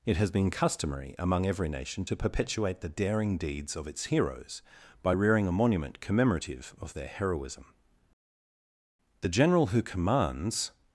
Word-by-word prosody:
It - - +1
has 105 -2 +2
been 95 -1 +2
customary 70 -5 -2
among 90 +1 +1
every 95 -5 -1
nation 65 -4 -6
to - - -3
perpetuate 95 -4 -2
the 85 -4 -9
daring 105 -1 0
deeds 75 -2 -5
of 80 -2 -8
its 75 - -6
heroes, - - -1 0.4
by 95 - +3
rearing 105 +2 +4
a - - -1
monument 90 - +1
commemorative 105 - 0
of - - -12
their - - -9
heroism. 85 -9 -5 1.5
The 100 - -1
general 155 - +6
who 120 - +2
commands 90 - 0
95 Hz, 150 wpm, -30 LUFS, 80-105 Hz, 1.5 s, general